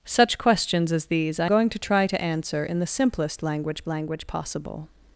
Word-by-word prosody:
Such 240 0 +5
questions 175 -7 +3
as 160 -2 0
these 160 -1 -1
I 170 - +2
going 215 +5 +4
to 215 - -7
try 195 -2 +3
to 190 - -2
answer 160 -3 -2
in 170 +2 -3
the 175 - -1
simplest 165 - -1
language 155 0 -4
language 155 0 -5
possible. 155 +1 -8
165 Hz, 185 wpm, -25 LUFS, 155-195 Hz, -, Such